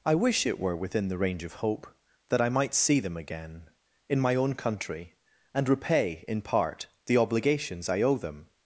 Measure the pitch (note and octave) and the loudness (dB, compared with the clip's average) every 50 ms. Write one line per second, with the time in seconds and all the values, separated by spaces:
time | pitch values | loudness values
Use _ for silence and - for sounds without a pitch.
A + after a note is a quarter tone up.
0 | _ D3+ D#3 E3 A3 B3+ A3 - - A#2+ - - F#2 F#2 F2 E2 F#2 F2+ - A2 | _ 2 2 4 4 2 2 2 0 0 -2 0 -2 -2 -2 -2 -4 -2 -2 -2
1 | G2+ F#2 F#2 F2+ G2 F#2 F#2 E2+ E2+ E2 - - - A2 G#2+ - - - _ _ | 0 0 0 0 0 0 0 -2 -6 -10 -6 -2 -2 -2 -2 -2 -8 -18 _ _
2 | _ _ _ _ _ _ A#2+ A#2+ A#2+ A#2+ B2+ C3 C#3 - - - - - D3 C#3 | _ _ _ _ _ _ 2 2 2 2 2 0 0 0 0 0 2 4 2 2
3 | G2 F#2 E2+ E2+ D#2 - E2 D#2+ D#2+ D#2+ D#2+ E2 E2+ - _ _ _ _ _ _ | 2 -2 -8 -8 -8 -8 -10 -10 -10 -12 -14 -16 -18 -20 _ _ _ _ _ _
4 | _ - C#3+ C3+ C3 B2 B2+ B2+ C3 C#3 C3 - - A#2+ G#2+ G2 - - E2 D#2+ | _ -2 0 2 2 2 2 2 0 0 -2 -2 -2 -2 -2 -2 -6 -8 -8 -10
5 | F2 F2 _ _ _ _ _ _ _ _ - C#3 C#3 B2 C#3 C3+ - - E3+ D3 | -10 -14 _ _ _ _ _ _ _ _ -2 -2 2 2 2 2 2 0 2 2
6 | A#2 F2+ D#2+ D#2+ - - A2 G#2+ G#2 - - A2 F2 D#2 - - - _ _ _ | 2 0 -4 -8 -6 -6 -4 -4 -2 0 2 2 2 0 -4 -10 -16 _ _ _
7 | _ - B2 A#2+ A#2 G#2 A#2 A2+ A2+ C#3 D3+ C#3+ - - F2+ E2+ E2+ - F2+ G2 | _ 2 4 4 4 4 2 2 2 2 0 0 -2 -8 -8 -8 -4 -2 0 2
8 | A2+ C3+ C#3 A#2+ - D#2+ D2 D2 D2+ _ _ _ _ | 2 2 2 0 -2 -8 -8 -10 -18 _ _ _ _